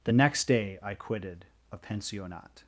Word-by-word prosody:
The 115 - +2
next 140 +5 +6
day 105 -8 +2
I 100 0 -7
quitted 95 -4 -7 0.3
a - - -10
pensionnat. 95 -4 -8
100 Hz, 155 wpm, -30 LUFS, 95-115 Hz, 0.3 s, next